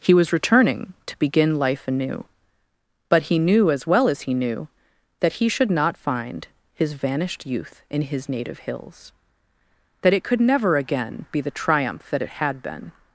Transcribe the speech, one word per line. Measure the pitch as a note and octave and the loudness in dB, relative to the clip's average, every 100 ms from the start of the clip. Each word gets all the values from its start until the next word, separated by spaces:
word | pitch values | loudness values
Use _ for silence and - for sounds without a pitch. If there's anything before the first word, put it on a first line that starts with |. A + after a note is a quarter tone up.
He | - | 6
was | F3+ E3+ | 6 6
returning | D#3+ - A#3+ G3+ - - - | 0 4 4 4 0 -8 -12
to | - - | -16 -4
begin | C#3+ D#3 D#3 D3+ | 2 4 4 2
life | C3+ C3+ - | 0 -2 -2
anew, | C3+ C3 - - _ _ _ _ _ _ _ _ | -4 -4 -8 -12 _ _ _ _ _ _ _ _
but | E3+ | 2
he | D3+ E3 | 2 0
knew | E3 G#3+ F#3+ | 4 4 4
as | C#3 | 0
well | - G3 C4 | 2 2 2
as | C#3+ | 0
he | - | -4
knew | B2+ B2 A2+ D3+ _ _ _ _ _ | -2 -2 -6 -10 _ _ _ _ _
that | E3+ | -2
he | - A#3 | 0 -2
should | - A#3+ | 0 0
not | E3 D#3 | 2 0
find | F3 - B2 A#2 E3 - _ _ | -2 -4 -4 -6 -12 -14 _ _
his | _ D#3 | _ -4
vanished | C#3+ C3 C#3 F3 - | -2 -4 -2 -4 -8
youth | C#3 A#2+ - _ _ | -6 -8 -8 _ _
in | D3 | -6
his | C#3+ C#3 - | -4 -6 -6
native | B2 A#2 - | -6 -6 -10
hills, | - A#2+ - - - _ _ _ _ _ _ _ _ _ | -10 -10 -12 -20 -20 _ _ _ _ _ _ _ _ _
that | F3+ | 2
it | F#3+ | 2
could | - A#3+ | 0 0
never | A#3+ C4+ G#3+ | 2 2 2
again | D3 C3+ C3+ A2+ - D#3+ | 0 0 -4 -4 -10 -6
be | D3+ | -6
the | C#3 | -4
triumph | - - D3+ C#3+ E2 - | -4 0 0 0 -6 -6
that | C#3 | -4
it | - | -4
had | - D3 C3+ | -4 -4 -4
been. | D2+ D#2 E3+ _ _ | -10 -10 -14 _ _